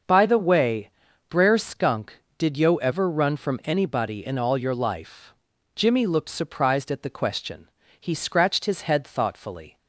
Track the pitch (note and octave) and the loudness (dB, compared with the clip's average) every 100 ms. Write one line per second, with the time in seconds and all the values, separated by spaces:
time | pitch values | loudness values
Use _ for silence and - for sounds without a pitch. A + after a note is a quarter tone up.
0 | - F#3 G#3 A#3 F3 F3 B2 A2 G2+ _ | 4 4 6 2 4 4 2 -2 -8 _
1 | _ _ _ E3+ F#3+ A3 - - D#3+ A2 | _ _ _ 2 4 4 0 -2 0 0
2 | G#2+ - _ _ D#3+ C#3 D#3+ E3 B2+ D#3 | -6 -20 _ _ -4 2 2 2 0 0
3 | F#3 D#3 C#3+ D3 - C3 - F3+ F#3 B2+ | -2 0 0 0 -4 -4 -2 -2 0 -2
4 | A2 G#2 G#2+ C3+ A#2+ C3+ B2+ B2 A#2 F2 | -4 -6 -6 -4 0 0 -2 -2 -2 -4
5 | - - - _ _ _ _ - G#3+ B3+ | -12 -20 -20 _ _ _ _ -2 0 2
6 | A3 D#3+ - - D#3+ - C3+ C#3 - C#3 | 2 0 -2 -8 -8 0 0 0 -2 -8
7 | C3 - A2+ - - E2 E2+ _ _ _ | -8 -4 -4 -4 -10 -14 -18 _ _ _
8 | - D#3+ - F3 F#3 - - F#3+ - D3 | -8 -6 -2 0 2 0 -4 -4 0 -2
9 | C3+ - G#2+ - A2 F2 D#2 _ | -2 -4 -4 -4 -14 -14 -16 _